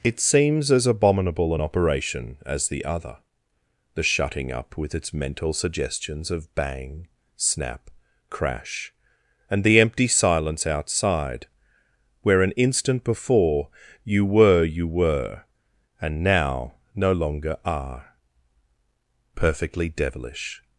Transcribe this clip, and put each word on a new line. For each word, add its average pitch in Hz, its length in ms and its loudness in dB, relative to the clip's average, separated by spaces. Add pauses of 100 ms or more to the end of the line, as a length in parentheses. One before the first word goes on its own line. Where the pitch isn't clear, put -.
It 156 160 0
seems 147 520 2
as 127 160 4
abominable 95 640 2
an 78 80 -2
operation 71 840 -2
as 71 240 -4
the - 160 -6
other, 78 320 -8 (760)
the 80 80 -4
shutting 69 460 -4
up 64 280 -8
with 76 180 -6
its - 160 -8
mental 76 400 -4
suggestions 78 800 -6
of 80 240 -8
bang, 69 540 -8 (260)
snap, - 540 -6 (400)
crash - 640 -6 (580)
and 101 120 0
the 110 160 8
empty 113 280 4
silence 80 580 2
outside 73 840 -2 (760)
where 95 200 6
an 95 100 2
instant 127 520 0
before 87 640 2 (360)
you 101 200 0
were 98 400 6
you 82 240 -2
were 76 540 -2 (580)
and 78 240 -4
now 69 520 0 (200)
no 95 160 2
longer 78 540 -2
are. 67 480 -6 (1200)
Perfectly 82 540 -2
devilish. - 720 -8 (160)